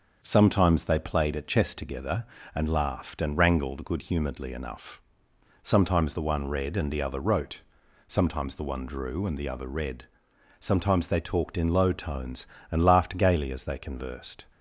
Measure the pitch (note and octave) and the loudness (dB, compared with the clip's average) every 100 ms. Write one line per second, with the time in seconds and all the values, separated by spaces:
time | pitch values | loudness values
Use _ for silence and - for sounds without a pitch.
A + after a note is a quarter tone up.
0 | _ _ - G#2 G#2 - F2 E2 - D#2+ | _ _ 2 6 6 6 6 4 2 -2
1 | - E2+ D#2 D2 - A#2 F#2 - C#2 C2 | 0 0 0 -4 -2 0 2 -2 -6 -8
2 | C2+ G2 - - - - D#2 D#2+ C#2+ B1+ | -4 -4 -6 -18 -10 -4 0 0 -2 -6
3 | - - D#2 D2 F2 E2+ C2+ C2+ D#2 D#2+ | -12 -4 -2 4 4 4 0 -6 -6 -6
4 | - E2+ D2 C2+ B1+ B1 A#1+ G#1+ - - | -2 -2 -2 -4 -10 -8 -8 -10 -14 -18
5 | _ _ _ _ _ _ - G#2 F#2 F2+ | _ _ _ _ _ _ 2 4 6 4
6 | D#2 - D2+ D2+ C#2 C#2+ C#2 F#2+ D2 D2 | 2 -2 -2 -2 -2 -2 -2 -2 -2 -2
7 | C#2 C2+ E2+ F#2+ C#2+ - _ _ _ _ | -2 -2 0 0 -2 -14 _ _ _ _
8 | _ - F2 D2+ C#2 - C#2+ C2 B1+ C#2 | _ 0 2 0 -6 -6 -6 -6 -6 -6
9 | B1+ D2 G2 D2 C#2+ B1+ C2 C#2+ D2 B1+ | -6 -4 -4 -4 -6 -6 -6 -6 -6 -8
10 | - _ _ _ _ _ - F#2+ G2+ F#2 | -16 _ _ _ _ _ 0 0 4 2
11 | - E2+ - F2+ D#2 - E2+ F2 F#2 F2+ | 2 -2 0 -2 -2 -2 2 4 2 0
12 | - C#2 B1+ - - - - E2 F2+ F2+ | -6 -6 -6 -10 -12 -18 -4 2 6 6
13 | - F2+ F#2 F2 C2+ C2 - C#2 - B1+ | 4 2 4 4 0 -6 -6 -8 -8 -10
14 | B1+ B1 - - - _ | -10 -10 -14 -16 -20 _